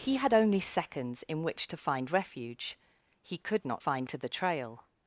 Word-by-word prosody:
He 270 0 +2
had 270 -1 +3
only 220 -3 +7
seconds 140 -9 -1
in 160 0 -3
which 165 - +2
to 170 - -5
find 130 -3 -1
refuge; 130 -11 -3 0.4
he 180 - -8
could 215 0 -2
not 120 -3 -4
find 130 -2 -1
to - - -4
the - - -6
trail. 130 -8 -2
160 Hz, 190 wpm, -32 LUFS, 130-190 Hz, 0.4 s, only